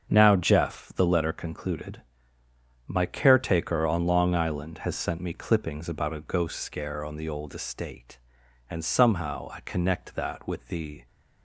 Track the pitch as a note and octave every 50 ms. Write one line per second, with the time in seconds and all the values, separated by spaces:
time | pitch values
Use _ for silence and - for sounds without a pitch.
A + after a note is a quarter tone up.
0 | _ - - G#2+ G#2+ G#2+ G2+ F#2 F2 - G#2 F2+ D2 - - - - - - -
1 | F#2 F2 F2+ E2 D#2 D#2+ D#2+ - - E2 D#2+ - - F#2 E2+ D2+ - - F#2+ -
2 | - _ _ _ _ _ _ _ _ _ _ _ _ _ _ _ _ - - F#2
3 | F2+ - - - - C#3 C3 C3 - - G2 E2+ - - E2+ D#2 D#2+ D#2+ D#2+ E2+
4 | E2+ F2 F2 F2+ F2 F2+ F2+ E2+ E2 E2 D2+ D2 D2 D#2+ E2 - - F2+ E2 -
5 | - - E2+ E2+ F2 F2 E2 - - - A#2 G#2+ - - D2 D2 E2 E2+ D#2+ D2
6 | D#2+ D2+ D#2 D2+ D2+ - - F2+ E2+ D#2 - - - - - D#2 D2 D2 D2 D2+
7 | D2+ D2+ D2+ D2+ D#2 D#2 D2+ D2 D2+ D#2 - - - - - - E2+ D2+ C2 -
8 | - - - _ _ _ _ _ _ _ _ _ _ _ E2+ E2 E2 - - -
9 | B2+ A#2+ G2 E2+ E2 D2 C#2 C2+ - - - - - - - F2+ F2 F#2 F2+ -
10 | - - - - C#2+ C#2+ D2 - - - F2+ E2 _ - F2+ E2+ D#2+ D2+ D2 -
11 | - _ _ _ _ _ _ _